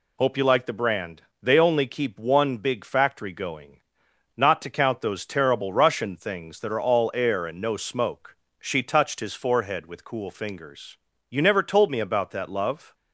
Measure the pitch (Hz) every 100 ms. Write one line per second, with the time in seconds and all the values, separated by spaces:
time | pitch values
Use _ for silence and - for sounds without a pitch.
0 | _ _ 127 131 135 127 123 101 117 104
1 | 85 80 _ _ 104 147 170 156 131 -
2 | 139 98 113 143 143 120 131 120 - 135
3 | 135 - 101 82 90 78 71 69 _ _
4 | _ _ _ - 139 156 135 - 139 123
5 | 113 95 - 143 131 117 98 98 156 -
6 | 104 87 110 92 82 - 107 110 123 120
7 | 113 123 123 98 85 82 113 104 - 123
8 | 113 73 - _ _ _ - 135 123 151
9 | 143 - 104 - 127 123 98 92 80 85
10 | - 113 95 - 107 92 78 71 - -
11 | _ _ _ 127 175 196 185 202 202 127
12 | 98 107 92 98 90 98 104 151 - _
13 | _